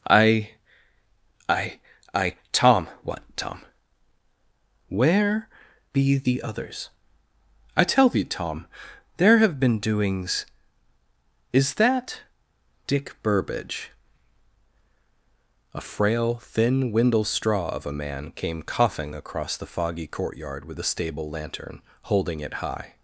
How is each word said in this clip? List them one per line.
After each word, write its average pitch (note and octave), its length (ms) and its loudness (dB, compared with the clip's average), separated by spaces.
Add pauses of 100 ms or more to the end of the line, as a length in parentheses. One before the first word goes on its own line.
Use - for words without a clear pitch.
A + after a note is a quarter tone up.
I A2 400 4 (960)
I F2+ 320 -2 (340)
I F#2 220 0 (160)
"Tom! G#2+ 360 4 (160)
What, - 180 -8 (140)
Tom! - 260 -8 (1300)
Where G3+ 600 2 (440)
be C#3 260 4
the B2+ 240 0
others? - 480 -8 (840)
I E3+ 80 4
tell - 260 6
thee, G#2 140 2
Tom, E2 440 -6 (500)
there A3 200 6
have F3+ 220 2
been A#2+ 200 4
doings..." G2+ 680 0 (1040)
"Is C#3 240 2
that B3+ 460 0 (680)
Dick C#3 340 -4
Burbage?" - 720 -2 (1800)
A - 80 -6
frail, A#2 560 0
thin B2 540 0
windle A2+ 340 4
straw G2+ 440 -2
of - 160 -8
a D2 60 -4
man D2 400 -6
came E2 320 -6
coughing D2+ 500 0
across D2+ 420 -8
the - 120 -12
foggy E2+ 400 -4
courtyard D2 580 -8
with D#2 140 -10
a - 100 -4
stable D#2 400 -4
lantern, - 540 -10 (180)
holding E2+ 380 0
it C#2+ 160 -8
high. D2+ 480 -8